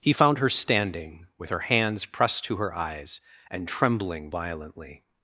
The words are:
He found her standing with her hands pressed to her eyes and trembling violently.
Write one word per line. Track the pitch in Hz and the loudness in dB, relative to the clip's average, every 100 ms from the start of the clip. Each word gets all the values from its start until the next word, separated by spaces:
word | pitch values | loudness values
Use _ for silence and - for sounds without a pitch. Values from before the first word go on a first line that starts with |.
He | 147 | 4
found | 143 147 147 | 6 6 6
her | 131 | 2
standing | - - 107 101 85 80 82 87 _ | 0 2 2 2 -4 -10 -16 -20 _
with | 87 | -4
her | 87 | -4
hands | - 117 110 104 | 2 2 2 -2
pressed | - - 120 - | -8 2 2 2
to | - | -4
her | 101 104 | -4 -2
eyes | 85 80 76 71 - _ - - | -4 -6 -6 -12 -14 _ -20 -12
and | 92 87 | -8 -6
trembling | - 131 113 95 80 76 | 0 2 2 -2 -6 -6
violently. | 85 85 82 78 80 73 71 _ _ | -6 -6 -6 -10 -14 -16 -18 _ _